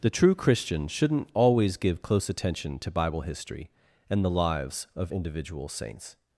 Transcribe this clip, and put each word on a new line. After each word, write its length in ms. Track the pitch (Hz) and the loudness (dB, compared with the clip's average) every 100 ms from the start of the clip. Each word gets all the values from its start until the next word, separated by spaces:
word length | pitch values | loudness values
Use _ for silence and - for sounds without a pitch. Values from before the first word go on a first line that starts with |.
The 80 | 113 | 0
true 240 | - 180 | 6 4
Christian 540 | 185 - 120 - 80 76 | 6 4 2 0 -4 -4
shouldn't 420 | - 151 151 - | 0 2 2 -2
always 420 | 104 123 120 104 92 | 4 6 6 2 2
give 240 | 95 85 | 0 0
close 260 | - 101 - | 0 0 0
attention 520 | 90 92 82 76 69 | -2 -2 -4 -6 -8
to 100 | - | -6
Bible 320 | 85 82 78 | -2 -2 -2
history, 480 | 71 71 - - - _ _ _ _ | -6 -10 -10 -12 -12 _ _ _ _
and 160 | 101 | 0
the 60 | 92 | 2
lives 560 | 87 85 78 67 - - | 2 2 0 -4 -10 -12
of 180 | - 87 | -8 -4
individual 560 | 95 82 78 76 78 71 | -4 -4 -6 -8 -10 -10
saints. 480 | - 55 55 - _ _ | -10 -10 -12 -18 _ _